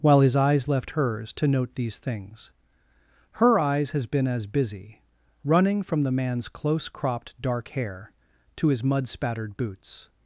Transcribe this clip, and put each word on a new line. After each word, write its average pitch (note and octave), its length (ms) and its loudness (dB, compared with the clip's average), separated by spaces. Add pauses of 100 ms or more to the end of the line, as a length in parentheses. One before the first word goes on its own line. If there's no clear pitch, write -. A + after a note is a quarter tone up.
While C#3+ 180 8
his C3+ 160 6
eyes C#3 320 2
left C3+ 240 -2
hers A2+ 420 -4
to - 140 0
note C3 280 0
these A#2+ 220 -4
things G#2 540 -10 (840)
her A#3 220 6
eyes C#3+ 340 0
has C#3 140 -2
been C3+ 220 0
as B2 180 -2
busy, G#2 560 -4 (440)
running F#3+ 380 4
from D3+ 200 0
the C3 80 2
man's B2+ 380 -2
close D3+ 400 -4
cropped - 520 -6
dark A#2+ 280 -4
hair G#2 420 -8 (460)
to E3 100 2
his C3 160 2
mud C3+ 240 0
spattered A2+ 480 -6
boots. - 540 -10 (160)